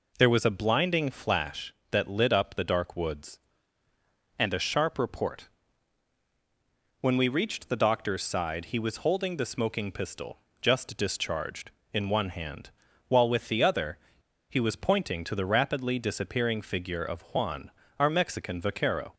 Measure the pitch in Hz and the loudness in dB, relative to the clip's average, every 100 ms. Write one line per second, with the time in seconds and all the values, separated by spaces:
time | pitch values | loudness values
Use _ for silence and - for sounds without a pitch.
0 | _ - 123 117 117 98 107 120 180 170 | _ 4 6 8 4 2 2 4 4 0
1 | 143 - - 90 76 - - _ _ 104 | 0 -4 0 0 0 -8 -14 _ _ 0
2 | - 101 123 104 101 - 87 90 87 87 | 0 2 4 4 2 -2 0 0 0 -4
3 | 82 73 - - _ _ _ _ _ _ | -4 -4 -12 -20 _ _ _ _ _ _
4 | _ _ _ - 107 92 - 151 160 - | _ _ _ -4 -2 0 0 0 0 0
5 | 120 - 98 - - _ _ _ _ _ | -4 -2 -4 -4 -20 _ _ _ _ _
6 | _ _ _ _ _ _ _ _ _ _ | _ _ _ _ _ _ _ _ _ _
7 | 131 127 127 139 214 - - 113 107 110 | 0 4 2 2 -2 -6 -6 2 4 2
8 | - 95 - 95 85 82 87 123 110 - | -2 -4 -2 -2 -2 -4 -4 -2 -2 -2
9 | 151 185 185 170 120 - 113 - 101 - | -2 0 -2 -4 -4 -2 -2 -2 -6 -6
10 | 95 - 65 - _ _ 120 131 - 110 | -8 -6 -10 -12 _ _ 2 2 0 -4
11 | 98 - - 80 78 - - _ _ 104 | -4 -2 -4 -4 -4 -10 -16 _ _ -4
12 | 98 107 95 90 78 71 - _ _ _ | 0 0 -2 -6 -10 -10 -16 _ _ _
13 | _ 123 120 120 - 110 165 131 76 - | _ 4 6 2 0 2 2 2 -4 -8
14 | _ _ _ _ _ 131 113 - - 196 | _ _ _ _ _ 0 0 0 0 0
15 | - 85 85 98 95 110 139 139 127 127 | 0 -6 -4 -4 2 2 2 -2 -2 -2
16 | 110 - 98 123 117 110 - 92 90 85 | -2 -4 -4 -2 0 -2 -4 -6 -4 -4
17 | 82 85 - 127 101 76 - _ _ - | -4 -6 -6 -4 -4 -6 -10 _ _ -2
18 | 147 160 175 - - 90 101 - 143 82 | 0 2 -2 -4 -6 -4 -4 0 0 0
19 | - | -4